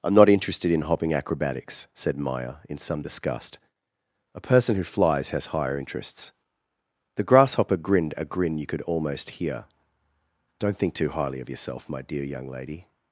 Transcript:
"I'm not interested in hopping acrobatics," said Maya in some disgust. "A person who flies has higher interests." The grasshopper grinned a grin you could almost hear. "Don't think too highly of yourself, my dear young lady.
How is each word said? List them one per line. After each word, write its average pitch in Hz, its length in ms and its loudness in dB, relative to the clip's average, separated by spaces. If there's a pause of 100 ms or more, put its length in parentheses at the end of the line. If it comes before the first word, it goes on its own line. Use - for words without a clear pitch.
"I'm 90 100 0
not 104 160 10
interested 98 420 2
in 80 100 2
hopping 80 320 0
acrobatics," 69 800 -4
said 71 240 -4
Maya 65 380 -6 (120)
in 73 100 -8
some 73 260 -6
disgust. - 580 -6 (760)
"A 90 60 -12
person 123 360 4
who 95 80 0
flies 78 460 2
has 73 160 -4
higher 69 320 -2
interests." - 540 -10 (840)
The 104 80 -2
grasshopper 127 520 6
grinned 82 400 2
a 80 80 -6
grin 80 340 -2
you 73 80 -6
could 76 160 -6
almost 78 480 -2
hear. 69 360 -6 (920)
"Don't 104 180 -2
think 90 160 0
too 76 160 0
highly 67 300 -4
of 64 100 -12
yourself, 64 380 -8
my 69 140 -8
dear 69 200 -6
young 67 260 -8
lady. 65 380 -12 (260)